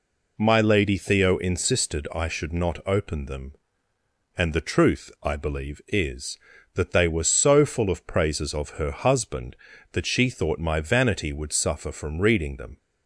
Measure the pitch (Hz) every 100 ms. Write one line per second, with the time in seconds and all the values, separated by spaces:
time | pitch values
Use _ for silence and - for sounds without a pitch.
0 | _ _ _ - 110 113 107 104 104 98
1 | - 101 92 92 92 87 - 131 - 78
2 | 73 80 82 - 76 85 87 80 - 101
3 | - 78 67 67 67 - _ _ _ _
4 | _ _ _ - 85 78 - - 151 78
5 | - - 76 73 76 69 69 73 - 104
6 | 78 62 - - _ - _ - 87 95
7 | 87 80 80 - 143 143 147 - 101 82
8 | - 101 80 76 76 76 73 - 73 71
9 | 123 135 - 67 60 - - - _ -
10 | 82 - 127 - 80 78 82 80 78 120
11 | 127 90 80 71 76 - 90 73 76 -
12 | 76 78 104 110 73 67 58 - _ _